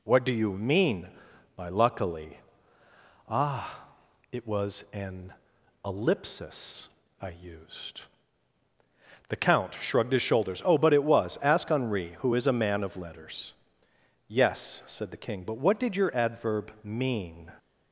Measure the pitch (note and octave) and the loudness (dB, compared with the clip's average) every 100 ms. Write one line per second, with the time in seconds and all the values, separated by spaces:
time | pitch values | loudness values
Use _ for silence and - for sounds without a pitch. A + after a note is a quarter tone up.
0 | - B2+ B2 A#2 A2 F#2+ A#2 E3 F3 F#2+ | 4 4 4 2 0 0 2 4 4 0
1 | F2+ - - - _ - F2 F#2+ A#2+ - | -6 -18 -20 -20 _ -10 -4 2 2 2
2 | G2 D#2+ D#2 C2 _ _ _ _ _ - | -4 -4 -10 -16 _ _ _ _ _ -20
3 | - _ - A2+ C#3+ A2+ - - - _ | -20 _ -4 -2 0 -4 -8 -14 -20 _
4 | _ _ _ A#2+ A2+ G#2 G2+ - - G#2 | _ _ _ -10 -2 -2 -2 -6 -12 -10
5 | G2 F#2 F2+ - _ _ _ _ G2+ F#2+ | -10 -10 -14 -18 _ _ _ _ -8 -2
6 | B2 G3+ - - F#2 - - - - _ | 0 0 -4 -10 -12 -12 -12 -12 -16 _
7 | _ _ F#2+ F2 F2+ D#2+ D#2+ - - - | _ _ -12 -10 -16 -16 -18 -16 -14 -16
8 | - _ _ _ _ _ _ _ _ _ | -20 _ _ _ _ _ _ _ _ _
9 | - - _ G#2+ F3+ D3 F#2 - - B2 | -20 -20 _ 0 4 4 2 -8 0 2
10 | A#2 B2+ - B2 G2 F2+ G3 D#3 D#3 D3 | 4 2 4 2 2 0 4 6 6 6
11 | D3 C#3 F2+ - C#3+ D#3 - D3 A#2+ G2+ | 6 4 4 0 2 4 2 0 2 -2
12 | E2+ E2+ B2+ A#2+ B2+ B2 G#2+ G#2 G2 F#2+ | -2 -2 0 2 2 2 2 0 -2 -6
13 | E2+ D#2 D#2 - - _ _ _ _ _ | -10 -12 -14 -14 -14 _ _ _ _ _
14 | _ _ _ A2+ A2+ - - - - - | _ _ _ 4 4 2 -10 -12 -14 -10
15 | G2+ - - G2 F2+ A2+ D3 G#3+ B3 F#3 | -10 -8 -8 -8 -6 0 2 2 -2 0
16 | F#3+ B2 A#2 A2+ A#2 G#2+ G2+ - G#2+ A2 | 0 0 -2 -2 -2 -2 -4 -14 -8 -4
17 | C3 A#2 F2 E2 E2+ - _ _ _ | -2 -2 -6 -12 -18 -20 _ _ _